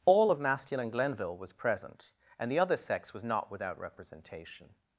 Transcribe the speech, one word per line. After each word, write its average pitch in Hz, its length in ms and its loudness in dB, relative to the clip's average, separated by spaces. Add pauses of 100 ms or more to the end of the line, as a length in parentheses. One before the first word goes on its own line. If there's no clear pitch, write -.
All 202 260 8
of 151 100 2
masculine 135 500 -2
Glenville 110 480 -2
was 92 140 -12
present, - 600 -4 (260)
and 117 120 -4
the 147 100 2
other 180 180 2
sex - 360 -6
was 104 100 -12
not 113 280 -2
without 95 260 -8
representation. 82 920 -16 (300)